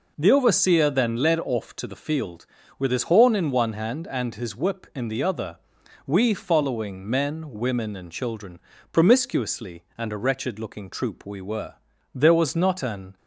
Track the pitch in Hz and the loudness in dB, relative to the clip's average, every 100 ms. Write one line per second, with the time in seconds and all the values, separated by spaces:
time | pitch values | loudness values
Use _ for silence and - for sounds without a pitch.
0 | _ - 160 277 247 - 190 165 151 135 | _ 2 4 6 4 2 2 4 4 2
1 | 117 117 151 165 - 123 - - 104 98 | 0 2 0 0 0 -2 -4 -12 -10 -10
2 | - 151 95 85 - _ _ _ 135 123 | -4 -2 -2 -8 -20 _ _ _ 0 0
3 | - 185 247 214 160 123 117 107 110 143 | 4 6 6 4 0 2 0 -2 -4 -6
4 | 165 131 123 104 117 98 175 190 - - | -6 -4 -4 -4 -8 -2 -4 -4 -12 -8
5 | 120 110 170 151 90 85 _ _ _ - | -4 -2 -2 -2 -6 -8 _ _ _ -18
6 | - 160 240 202 - 160 143 117 104 95 | -2 2 2 0 2 2 2 -2 -4 -6
7 | 98 127 143 160 160 110 123 123 110 98 | -2 -2 -2 -4 -10 -4 -2 -2 -4 -6
8 | 87 - 123 110 98 87 _ - _ - | -10 -6 -6 -6 -10 -14 _ -20 _ 4
9 | 175 254 - 147 104 - 101 85 _ - | 6 4 4 -2 -2 -6 -10 -12 _ -8
10 | 113 104 123 131 131 104 110 - 95 - | -6 -2 -2 -2 -6 -6 -10 -10 -12 -4
11 | 120 - 101 101 95 107 82 - _ _ | -4 -4 -10 -8 -6 -6 -6 -14 _ _
12 | _ 127 151 170 165 165 185 180 123 101 | _ 2 4 4 2 0 0 0 -4 -6
13 | 95 - | -10 -16